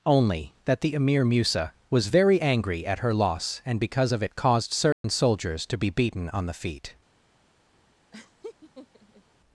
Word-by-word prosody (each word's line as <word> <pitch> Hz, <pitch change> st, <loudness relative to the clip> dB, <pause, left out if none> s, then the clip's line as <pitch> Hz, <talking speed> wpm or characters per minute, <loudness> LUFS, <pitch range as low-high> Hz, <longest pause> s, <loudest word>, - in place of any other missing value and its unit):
"Only 110 Hz, -, +2 dB
that 130 Hz, -, +1 dB
the 155 Hz, -2 st, -1 dB
Emir 140 Hz, -1 st, +2 dB
Musa 115 Hz, -9 st, +1 dB, 0.2 s
was 125 Hz, -6 st, +2 dB
very 185 Hz, -, +5 dB
angry 105 Hz, -, -1 dB
at 95 Hz, -1 st, -2 dB
her 120 Hz, +1 st, 0 dB
loss 95 Hz, -6 st, -1 dB
and 120 Hz, -3 st, -3 dB
because 125 Hz, +2 st, 0 dB
of 120 Hz, -3 st, -1 dB
it 105 Hz, -, -4 dB
caused 120 Hz, -5 st, +1 dB
certain 150 Hz, -8 st, +1 dB
soldiers 100 Hz, -, 0 dB
to -, -, -5 dB
be 105 Hz, -, -1 dB
beaten 100 Hz, -5 st, -2 dB
on 100 Hz, -3 st, -3 dB
the 85 Hz, -, -6 dB
feet. 80 Hz, -5 st, -10 dB
115 Hz, 150 wpm, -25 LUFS, 95-130 Hz, 0.2 s, very